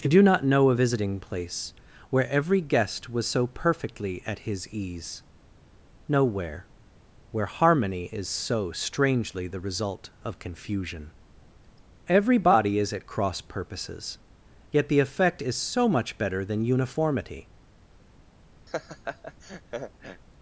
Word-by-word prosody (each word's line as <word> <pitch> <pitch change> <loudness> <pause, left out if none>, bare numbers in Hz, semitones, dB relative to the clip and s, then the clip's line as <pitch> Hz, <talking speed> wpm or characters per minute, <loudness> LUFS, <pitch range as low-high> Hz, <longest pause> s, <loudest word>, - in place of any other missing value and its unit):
I - - +2
do 185 +7 +9
not 190 -6 +6
know 135 0 +6
a 125 - +4
visiting 120 -6 +1
place 90 -2 -7 0.4
where 130 -1 +2
every 165 +8 +2
guest 135 - 0
was 120 -1 -2
so 125 -1 +1
perfectly 115 - -3
at 105 -2 -5
his 100 -5 -6
ease; 90 -6 -8 0.9
nowhere, 105 - 0 0.6
where 110 -2 -1
harmony 100 - +3
is 100 -5 -6
so 100 +1 -2
strangely 115 - 0
the 90 +1 -9
result 100 0 -5
of - - -8
confusion. 85 -3 -8 1.0
Every 205 +7 +6
body 105 - +5
is 105 -1 0
at - - -7
cross - - -2
purposes, - - -9 0.5
yet 145 -1 +2
the 145 -2 +4
effect 165 +5 +2
is 125 -4 -3
so 245 -1 +1
much 125 - 0
better 95 -2 -2
than 105 +3 -2
uniformity. 130 +3 -1
115 Hz, 120 wpm, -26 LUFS, 95-140 Hz, 1.0 s, do